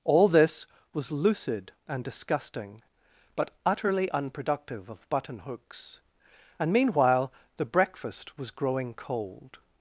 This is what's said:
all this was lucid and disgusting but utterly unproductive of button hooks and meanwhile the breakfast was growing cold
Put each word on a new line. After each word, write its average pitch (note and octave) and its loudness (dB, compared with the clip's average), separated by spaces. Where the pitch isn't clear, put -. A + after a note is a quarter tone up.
all E3 6
this D#3+ 4
was D3+ -6
lucid C#3+ -2
and C3 -6
disgusting A2+ -6
but - -2
utterly F#3+ 0
unproductive C#3 -6
of - -18
button C3 -4
hooks - -14
and E3 0
meanwhile C#3 4
the D#3 -2
breakfast - -2
was B2+ -8
growing C3 -2
cold A2+ -8